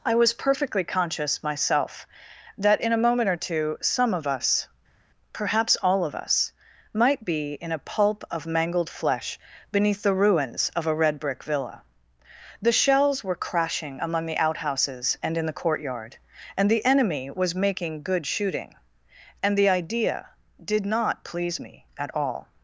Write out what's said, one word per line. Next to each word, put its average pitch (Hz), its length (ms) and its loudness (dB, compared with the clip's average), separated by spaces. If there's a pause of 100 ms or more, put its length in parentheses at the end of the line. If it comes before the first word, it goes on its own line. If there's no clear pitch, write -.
I 226 120 2
was 233 180 4
perfectly 269 500 0
conscious 165 600 -2
myself - 640 0 (500)
that 208 240 4
in 226 100 0
a 226 140 2
moment 240 240 2
or 180 80 0
two 156 440 -2
some 240 340 0
of 151 100 -4
us, - 420 -2 (640)
perhaps 214 460 0
all 190 260 2
of 151 120 -2
us, - 360 -2 (420)
might 247 300 2
be 151 300 -2
in 165 180 -6
a 160 80 -2
pulp 214 500 0
of 160 160 -6
mangled 165 440 0
flesh - 500 -2 (320)
beneath 202 320 2
the 196 100 4
ruins 185 600 2
of 160 100 0
a 160 100 2
red 151 240 2
brick 139 240 -4
villa 135 400 -4 (800)
the 226 100 4
shells 277 520 2
were 190 120 0
crashing 160 640 -2
among 165 260 -2
the 160 140 -2
outhouses 156 840 -2
and 165 160 -2
in 160 80 0
the 156 160 -4
courtyard, 131 560 -4 (400)
and 202 140 2
the 220 160 2
enemy 190 420 2
was 180 260 -2
making 180 460 -2
good 180 240 -2
shooting 160 500 -4 (680)
and 202 160 2
the 196 100 6
idea 185 640 0 (340)
did 208 220 0
not 214 360 0
please 175 380 -4
me - 240 -14 (140)
at 143 160 -6
all. 143 340 -2 (140)